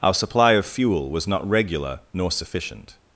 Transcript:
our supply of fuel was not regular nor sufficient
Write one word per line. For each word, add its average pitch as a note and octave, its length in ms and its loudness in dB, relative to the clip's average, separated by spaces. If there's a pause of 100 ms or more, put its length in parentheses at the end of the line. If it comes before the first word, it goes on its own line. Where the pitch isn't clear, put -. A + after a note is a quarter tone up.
our F#2+ 120 2
supply A#2 380 4
of G#2 120 4
fuel F2+ 460 0
was D#2+ 160 -4
not F#2+ 200 -2
regular E2 520 -2 (120)
nor F2+ 200 -2
sufficient - 640 -8 (200)